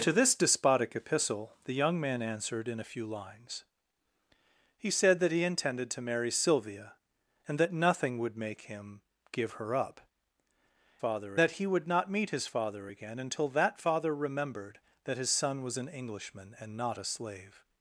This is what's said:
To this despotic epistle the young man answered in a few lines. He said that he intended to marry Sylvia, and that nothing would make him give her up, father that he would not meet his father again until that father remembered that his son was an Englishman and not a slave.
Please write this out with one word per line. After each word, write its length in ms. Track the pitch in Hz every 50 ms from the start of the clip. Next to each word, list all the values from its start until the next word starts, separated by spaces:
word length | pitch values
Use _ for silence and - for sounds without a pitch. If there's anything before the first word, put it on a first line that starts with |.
To 100 | - 165
this 220 | 156 214 262 254 -
despotic 600 | - 175 156 - - - 139 131 123 120 - -
epistle 580 | 113 - - 160 156 - - 113 104 107 - - _ _
the 100 | - 127
young 240 | 135 143 160 175 170
man 240 | 151 135 127 120 113
answered 440 | 113 110 107 - - 120 113 113
in 120 | 120 117 110
a 120 | 107 -
few 140 | - 127 113
lines. 600 | 107 107 104 98 95 104 110 117 - - - - _ _ _ _ _ _ _ _ _ _ _ _ _ _ _ _ _ _ _ _ _ _
He 140 | _ - 208
said 300 | - - 208 190 185 175
that 120 | 180 170
he 120 | 165 170 175
intended 480 | 180 180 - - 143 123 123 127 113
to 100 | - 131
marry 300 | 123 120 120 117 120 117
Sylvia, 640 | 110 - - 170 160 131 104 107 101 101 104 104 - _ _ _ _ _ _ _ _ _ _
and 120 | - 147 147
that 120 | 165 190
nothing 460 | 175 160 170 180 175 - - 131 123
would 180 | 117 117 117 104
make 260 | 113 110 110 110 -
him 420 | - - 107 104 101 101 101 107 _ _ _ _ _ _
give 220 | - 127 117 110 -
her 220 | - 113 107 123
up, 260 | 135 110 - - - - _ _ _ _ _ _ _ _ _ _ _ _ _ _ _ _ _ _
father 400 | _ - 117 110 104 104 101 98
that 140 | - 165 160
he 140 | - - 196
would 200 | 196 185 175 151
not 240 | 165 175 180 - 196
meet 200 | 190 208 214 -
his 180 | - 135 -
father 400 | - - 123 110 107 101 101 98
again 320 | 98 101 - 107 107 113 127
until 300 | 131 131 - - 151 139
that 320 | 127 151 175 214 - -
father 340 | - 175 160 160 151 160 151
remembered 640 | 143 147 143 139 143 143 139 117 104 98 101 107 - _ _ _ _ _
that 120 | - 131 123
his 120 | 131 120
son 300 | - - 151 143 139 139
was 160 | 131 127 117
an 120 | 131 123 151
Englishman 640 | 147 131 127 117 107 98 - - - 98 95 98 113 -
and 160 | 110 110 107
not 220 | 113 120 120 107 104
a 60 | 98
slave. 600 | - - - 120 110 101 95 92 98 101 - _ _ _ _